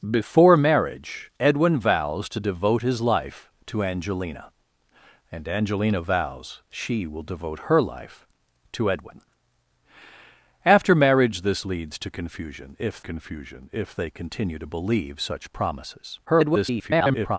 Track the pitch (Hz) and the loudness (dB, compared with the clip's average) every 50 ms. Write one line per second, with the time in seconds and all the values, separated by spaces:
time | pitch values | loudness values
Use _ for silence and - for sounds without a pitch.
0 | - 104 113 113 104 - - 165 170 180 180 151 143 151 156 127 85 71 64 67 | -4 0 0 0 -2 4 6 8 10 10 8 8 6 4 4 4 2 0 -6 -12
1 | - - - - - - _ _ 123 143 143 143 160 175 165 127 95 110 95 82 | -14 -16 -16 -16 -16 -20 _ _ 2 2 4 4 2 2 2 2 2 2 2 2
2 | 76 73 78 90 104 - - - 101 104 92 85 98 104 117 117 117 127 127 110 | 0 -2 -4 -4 -6 -6 -6 -4 -4 -4 -4 0 2 2 2 2 0 -2 -2 0
3 | 117 120 110 87 - 69 - - - _ _ _ _ - - 107 101 95 90 92 | 0 0 0 0 -2 -4 -14 -16 -20 _ _ _ _ -8 -4 -4 -2 -2 -4 -4
4 | 87 101 95 92 92 82 76 - - - _ _ _ _ _ _ _ _ _ _ | -4 -4 -4 -4 -6 -8 -8 -12 -16 -20 _ _ _ _ _ _ _ _ _ _
5 | _ - _ _ _ _ - 82 76 82 90 104 107 98 104 98 104 110 104 90 | _ -20 _ _ _ _ -14 -10 -6 -4 -2 -2 -2 -2 -2 0 0 0 0 0
6 | 85 90 95 87 82 69 65 64 - - - - _ _ - - - - 120 113 | 0 0 0 0 0 -2 -8 -12 -16 -18 -18 -20 _ _ -14 -12 -6 -4 -4 -4
7 | 92 78 76 80 78 - 92 78 85 80 78 78 - - 156 160 120 76 60 64 | -4 -6 -8 -10 -8 -8 -8 -8 -6 -8 -8 -8 0 4 4 4 4 2 -6 -12
8 | 58 - - - _ _ _ _ _ _ _ _ _ _ - - 113 101 92 78 | -16 -16 -20 -20 _ _ _ _ _ _ _ _ _ _ -6 -2 0 0 0 -2
9 | - - - - _ _ _ _ _ _ _ _ _ _ _ _ _ _ _ - | -4 -18 -20 -20 _ _ _ _ _ _ _ _ _ _ _ _ _ _ _ -20
10 | - - - - - - _ _ _ _ _ _ _ 170 196 202 - - 180 156 | -20 -20 -20 -20 -20 -20 _ _ _ _ _ _ _ 6 6 6 6 4 6 6
11 | 139 135 135 131 127 120 101 90 87 101 95 - - 95 92 85 82 76 - - | 6 6 6 6 4 4 2 -2 -2 -2 -2 -2 -2 -4 -4 -4 -4 -8 -10 -10
12 | - - - - 85 82 - - 82 78 71 - 62 67 69 _ - 107 - - | -10 -8 -8 -8 -8 -8 -8 -10 -10 -10 -12 -14 -16 -18 -10 _ -6 -6 -6 -6
13 | - - 82 80 - - 80 76 69 - - 64 67 - - 117 98 - - - | -12 -10 -10 -10 -10 -10 -12 -12 -12 -14 -16 -18 -16 -10 -6 -6 -6 -6 -4 -6
14 | 90 80 _ - 90 82 - - 113 90 80 76 78 73 80 82 87 101 117 107 | -6 -6 _ -10 -10 -8 -6 -4 -4 -4 -4 -6 -8 -8 -6 -6 -2 0 0 0
15 | 76 69 71 73 - - 78 71 - - - - 107 87 76 65 - - - - | -2 -4 -8 -10 -8 -8 -8 -10 -10 -16 -6 -4 -4 -4 -4 -6 -12 -16 -18 -18
16 | - - - - _ - 160 165 156 147 160 202 - - 123 107 - - 156 165 | -18 -18 -20 -18 _ 2 4 4 4 4 2 0 0 0 -2 -4 -2 0 0 2
17 | - 139 131 113 101 - 107 | 2 2 0 0 -2 -2 -2